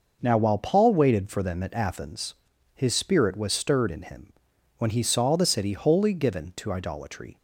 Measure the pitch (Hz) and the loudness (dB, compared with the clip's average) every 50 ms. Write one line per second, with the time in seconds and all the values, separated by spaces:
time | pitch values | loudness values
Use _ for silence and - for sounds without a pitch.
0 | _ _ _ _ - 123 117 110 110 107 107 101 - - - 196 220 240 220 160 | _ _ _ _ 0 2 2 4 4 2 2 0 -2 2 4 6 6 6 6 6
1 | 147 135 117 101 95 104 - 104 92 92 85 87 95 92 - 117 110 92 - - | 4 4 4 2 0 -2 -4 -4 -4 -4 -4 -4 -6 -4 -4 -2 -4 -4 -4 -6
2 | 73 76 - - - - - _ _ _ _ _ _ _ _ - 135 123 - - | -12 -12 -10 -10 -12 -12 -12 _ _ _ _ _ _ _ _ -2 -2 0 0 -2
3 | - - 190 170 117 95 92 104 107 98 - - - - 147 131 120 98 80 - | 0 2 2 4 4 2 0 -2 -4 -4 -4 -4 0 0 0 2 0 -2 -4 -8
4 | - - 69 62 - _ _ _ _ _ _ _ _ _ _ _ 117 110 101 120 | -12 -14 -16 -18 -18 _ _ _ _ _ _ _ _ _ _ _ -2 -2 0 0
5 | 113 - - 123 120 135 156 170 180 - - 110 98 101 101 - - 151 160 185 | -2 0 0 2 2 2 2 2 2 0 0 -2 -2 -4 -4 0 2 4 4 4
6 | 208 214 196 165 139 120 90 82 76 87 - - - 107 90 92 87 90 78 73 | 2 0 0 0 -2 -2 -2 -2 -10 -10 -14 -10 -6 -6 -6 -4 -6 -8 -8 -8
7 | 67 - - - 60 62 - _ | -12 -14 -14 -16 -16 -16 -16 _